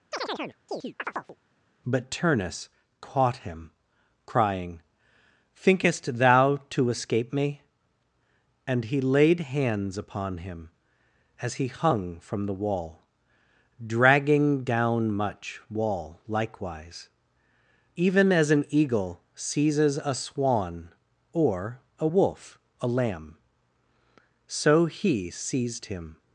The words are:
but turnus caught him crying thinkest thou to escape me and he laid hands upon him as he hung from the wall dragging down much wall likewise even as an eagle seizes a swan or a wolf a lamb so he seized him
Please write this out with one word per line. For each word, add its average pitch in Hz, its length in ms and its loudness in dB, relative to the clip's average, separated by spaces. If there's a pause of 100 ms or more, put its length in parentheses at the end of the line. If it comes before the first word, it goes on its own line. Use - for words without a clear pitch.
(1900)
but 123 240 -2
turnus 113 600 -2 (300)
caught 127 360 0
him 80 340 -14 (540)
crying 92 560 0 (760)
thinkest 175 640 2
thou 131 400 6 (140)
to 127 180 2
escape 120 420 -2
me 143 300 -4 (1040)
and 123 180 -2
he 131 180 -2
laid 147 380 4
hands 113 580 -2
upon 98 400 -6
him 85 320 -12 (720)
as 123 140 -6
he 135 120 -2
hung 98 540 -2
from 101 260 -6
the 98 60 -4
wall 92 500 -6 (840)
dragging 139 800 4
down 117 480 0
much 101 480 -6 (100)
wall 98 600 -6
likewise 90 800 -8 (880)
even 190 340 4
as 160 180 4
an 147 200 4
eagle 117 520 0 (140)
seizes 147 600 0
a 143 180 -4
swan 95 760 -2 (440)
or 117 480 -2 (180)
a 160 80 -2
wolf 160 540 0 (240)
a 123 40 -4
lamb 104 520 -4 (1080)
so 156 380 4
he 131 460 -2
seized - 560 -6
him 82 320 -10 (160)